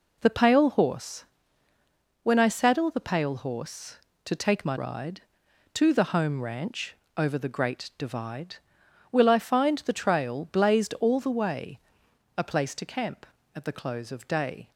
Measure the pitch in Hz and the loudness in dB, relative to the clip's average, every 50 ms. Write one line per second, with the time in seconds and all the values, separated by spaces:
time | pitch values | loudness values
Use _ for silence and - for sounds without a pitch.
0 | _ _ _ _ - - - - 240 233 247 277 302 277 - - 170 127 - 123 | _ _ _ _ 2 2 4 6 4 6 6 6 4 4 4 2 2 2 0 -6
1 | - - - - - _ _ _ _ _ _ _ _ _ _ _ _ _ _ _ | -12 -14 -14 -16 -18 _ _ _ _ _ _ _ _ _ _ _ _ _ _ _
2 | _ _ _ _ _ 233 233 233 226 226 - - - 247 247 320 330 330 - 254 | _ _ _ _ _ 2 4 4 4 2 2 2 2 2 4 4 0 -2 -2 -4
3 | _ - 185 165 151 143 135 123 - 135 120 117 - - - - - - - - | _ -2 -2 0 0 -2 -4 -4 -6 -6 -6 -6 -8 -12 -14 -16 -16 -18 -18 -20
4 | _ _ _ _ _ - 170 - - 208 202 196 - 156 135 131 127 123 120 120 | _ _ _ _ _ -6 -6 -2 0 0 0 0 -2 -4 -4 -4 -6 -8 -8 -8
5 | 131 160 190 - _ _ _ _ _ _ _ _ _ _ _ - 302 320 285 240 | -8 -10 -12 -14 _ _ _ _ _ _ _ _ _ _ _ 2 2 4 4 4
6 | 190 - - 175 156 151 143 135 123 117 113 123 160 247 - - - - - _ | 2 2 2 2 2 2 -2 -4 -4 -6 -6 -6 -8 -8 -8 -10 -12 -12 -14 _
7 | _ _ _ - 156 147 139 139 131 131 117 - 131 123 127 - - - _ - | _ _ _ -2 0 0 0 -2 -6 -4 -2 0 -2 -2 -2 -6 -12 -16 _ -10
8 | 147 120 - 120 113 113 113 127 170 180 - - _ _ _ _ _ _ _ _ | -8 -6 -6 -6 -6 -6 -8 -10 -12 -14 -16 -20 _ _ _ _ _ _ _ _
9 | _ _ - 247 233 233 233 226 - - 254 254 269 294 302 277 - - 233 - | _ _ 4 6 6 6 6 4 2 0 0 2 2 2 0 0 -2 -4 -4 0
10 | - 202 180 156 135 123 120 135 165 - - 190 202 208 214 220 208 - - - | 0 2 2 2 0 -2 -4 -6 -8 -2 0 2 4 4 4 2 2 -2 -4 0
11 | 233 226 247 269 240 269 240 233 214 190 147 127 - - 135 - _ _ _ _ | 2 2 2 2 -2 -2 -2 -2 -2 -2 -4 -6 -8 -12 -14 -18 _ _ _ _
12 | _ _ _ _ _ _ _ - 170 - - 156 139 135 - - 175 - - 262 | _ _ _ _ _ _ _ -6 -6 0 0 0 0 -2 -6 -12 -14 -10 -6 -6
13 | 240 170 - _ - _ _ _ _ _ _ 160 - - - - - 139 120 120 | -6 -6 -8 _ -20 _ _ _ _ _ _ -10 -10 -10 -10 -6 -6 -6 -6 -6
14 | 117 113 135 120 - - 165 156 147 127 - - - _ _ | -8 -10 -12 -14 -6 -2 -2 -2 -2 -4 -8 -12 -18 _ _